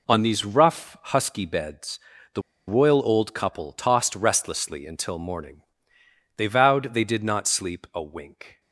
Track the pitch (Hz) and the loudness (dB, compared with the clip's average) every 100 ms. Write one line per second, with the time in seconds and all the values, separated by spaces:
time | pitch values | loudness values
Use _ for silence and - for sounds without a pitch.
0 | - 113 113 104 104 113 160 - - - | 4 2 4 0 0 4 4 4 -18 -20
1 | - 135 - - 87 87 76 73 - - | -2 -2 -2 -6 -4 -4 -6 -12 -14 -16
2 | _ - - - - _ - 113 147 143 | _ -20 -12 -10 -10 _ -2 2 4 4
3 | 120 110 107 - 95 - 76 - 123 120 | 4 2 0 -4 -6 -6 -12 -4 0 2
4 | - 98 110 - - 82 - 76 73 82 | 0 0 2 2 -4 -8 -8 -10 -12 -10
5 | - 85 87 87 73 73 _ _ _ _ | -8 -6 -6 -8 -10 -20 _ _ _ _
6 | _ _ _ - 107 123 135 139 127 117 | _ _ _ -4 0 4 4 4 0 -2
7 | 107 113 107 104 - - 95 87 - 87 | 0 -2 0 -2 -2 -4 -4 -10 -10 -10
8 | 78 82 73 _ - _ _ | -10 -12 -16 _ -20 _ _